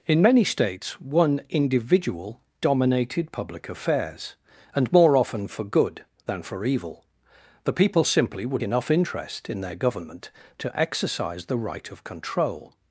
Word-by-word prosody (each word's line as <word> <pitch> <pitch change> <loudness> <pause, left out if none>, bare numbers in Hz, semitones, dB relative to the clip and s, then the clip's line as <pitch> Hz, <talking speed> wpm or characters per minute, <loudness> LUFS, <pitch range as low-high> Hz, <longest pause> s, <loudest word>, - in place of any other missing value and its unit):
In 160 -1 +4
many 235 +6 +7
States 95 - -2
one 145 0 +2
individual 130 - 0 0.2
dominated 130 +4 +1
public - - -9
affairs - - -3 0.4
and 135 -3 0
more 170 -5 +8
often 120 -6 +1
for 110 - -7
good 100 - 0 0.2
than - - -4
for 95 +3 -8
evil. 125 -11 -3 0.6
The - - +1
people 185 -3 +4
simply 120 - +1
would 130 0 -2
enough 125 +4 -1
interest 170 +3 -1
in 95 - -5
their 90 -2 -7
Government 85 -10 -4 0.3
to - - -6
exercise 85 0 -2
the 125 - -2
right 110 -3 -7
of - - -17
control. - - -4
130 Hz, 145 wpm, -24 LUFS, 105-160 Hz, 0.6 s, more